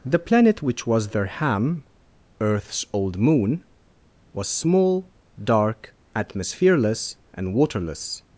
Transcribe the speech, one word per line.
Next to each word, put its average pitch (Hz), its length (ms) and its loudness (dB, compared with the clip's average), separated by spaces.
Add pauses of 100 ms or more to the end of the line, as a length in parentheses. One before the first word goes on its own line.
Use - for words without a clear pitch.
The 151 140 2
planet 226 440 4
which 127 240 -2
was 113 220 0
their 101 180 -2
ham 139 580 -2 (540)
Earth's 107 520 -2
old 98 260 -4
Moon 127 460 2 (680)
was 101 140 -6
small, 185 640 0 (340)
dark, 110 500 0 (220)
atmosphereless 113 1000 0 (180)
and 92 180 -6
waterless. 98 720 -4 (160)